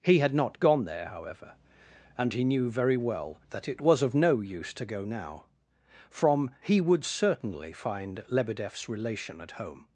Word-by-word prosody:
He 180 -1 +7
had 145 -1 +2
not 145 -6 0
gone 150 -6 +5
there, - - -8
however; - - -13 0.6
and 120 -2 0
he 125 +2 0
knew 130 -1 +2
very 125 +2 +2
well 120 -2 -4
that - - -9
it - - -5
was 155 -1 +5
of 135 -1 +1
no 150 -6 +5
use 95 -4 -9
to - - -7
go 100 -3 -7
now, 100 -9 -9 0.6
from 145 -4 +2
he 200 +1 +4
would 175 -3 +3
certainly 110 - -1
find 95 +2 -7
Lebedeff's 115 -5 -3
relation 110 -2 -6
at - - -14
home. - - -12
125 Hz, 175 wpm, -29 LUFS, 110-145 Hz, 0.6 s, He